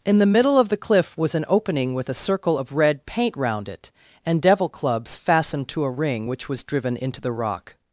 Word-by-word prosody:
In 205 +1 +4
the 205 - +6
middle 240 +7 +5
of 250 -5 +5
the 210 - 0
cliff 200 -4 +2
was 160 +1 -1
an 155 -1 -1
opening 180 -11 +1
with 130 +1 -5
a - - -2
circle 190 -2 -1
of 135 0 -7
red 150 -1 +2
paint 235 -4 -2
round 110 -6 -3
it, 100 - -15 0.3
and 165 -1 0
devil 185 -2 +5
clubs 115 -1 -4
fastened 160 -5 +1
to 150 0 -3
a 135 - -1
ring 125 -4 -3
which 125 0 -7
was 135 -4 -5
driven 130 -4 -3
into 130 +1 -6
the 125 - -3
rock. 115 -2 -6
150 Hz, 225 wpm, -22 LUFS, 130-190 Hz, 0.3 s, the